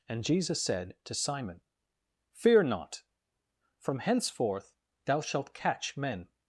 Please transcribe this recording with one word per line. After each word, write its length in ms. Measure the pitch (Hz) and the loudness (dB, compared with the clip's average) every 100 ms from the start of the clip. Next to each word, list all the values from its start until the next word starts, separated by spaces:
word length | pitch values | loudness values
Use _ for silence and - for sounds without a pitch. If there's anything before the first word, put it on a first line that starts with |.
| - | -6
And 140 | 117 | -6
Jesus 380 | 110 175 165 165 | 0 0 0 -2
said 360 | - 95 95 - | -2 -4 -4 -14
to 100 | - | -10
Simon: 480 | 120 - 143 110 87 _ _ _ _ _ _ _ | -6 -4 -4 -8 -10 _ _ _ _ _ _ _
Fear 320 | - 226 226 | 2 6 8
not; 400 | 156 95 - - _ _ _ _ _ _ _ _ | 6 -2 -4 -14 _ _ _ _ _ _ _ _
from 220 | - 135 | -4 -2
henceforth 720 | 185 247 - - 117 98 - _ _ _ - | 0 0 0 -2 -2 -2 -8 _ _ _ -2
thou 160 | 147 | -2
shalt 320 | 147 143 135 | 0 -4 -6
catch 420 | - 180 - - - | -4 -2 -2 -6 -6
men. 320 | 139 98 - _ | -6 -6 -10 _